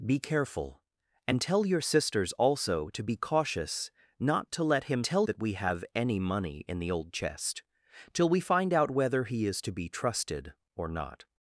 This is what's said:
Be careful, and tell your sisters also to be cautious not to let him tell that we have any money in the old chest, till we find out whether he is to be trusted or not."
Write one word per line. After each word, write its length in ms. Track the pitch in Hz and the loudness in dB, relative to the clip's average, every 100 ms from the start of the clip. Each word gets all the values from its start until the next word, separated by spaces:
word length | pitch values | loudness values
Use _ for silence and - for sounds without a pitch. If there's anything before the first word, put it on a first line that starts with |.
Be 160 | 107 135 | 2 0
careful, 640 | - 156 135 - 69 - _ _ _ _ - | 2 -2 0 -4 -8 -10 _ _ _ _ 0
and 120 | 127 | 0
tell 260 | - 196 | 2 2
your 160 | 202 175 | 2 0
sisters 520 | - 156 - 107 90 | 4 2 4 0 -2
also 560 | - 123 143 - 82 78 | 2 2 2 0 -2 -2
to 140 | - | -4
be 120 | 107 | -4
cautious 760 | 113 - 156 147 - 76 - - _ _ _ | -4 0 0 0 -4 -4 -6 -8 _ _ _
not 320 | 127 175 - | 0 0 -2
to 100 | - | -2
let 220 | 156 139 | 2 2
him 200 | - 127 | 2 -2
tell 260 | 117 185 | 2 2
that 140 | 214 101 | 2 0
we 140 | 110 | -2
have 320 | 95 95 87 - | 0 0 0 -2
any 240 | 113 120 101 | -2 0 2
money 460 | 92 98 85 73 - | 2 0 -2 -6 -6
in 120 | 90 | -4
the 120 | 85 | 0
old 220 | 85 80 | -2 -4
chest, 500 | - 80 76 - - _ _ _ - - | -6 -6 -4 -6 -8 _ _ _ -20 -6
till 160 | - 170 | 2 4
we 120 | 180 | 4
find 320 | - 180 185 | 2 2 4
out 160 | 170 151 | 2 4
whether 360 | 135 131 131 | 2 2 2
he 200 | 113 117 | 0 0
is 160 | 104 95 | 0 0
to 80 | - | -4
be 160 | 90 85 | -6 -6
trusted 680 | - 123 - - 73 69 - _ | -2 -2 -2 -4 -6 -8 -18 _
or 140 | - 82 | -8 -4
not." 360 | 80 69 - - _ | -4 -6 -10 -20 _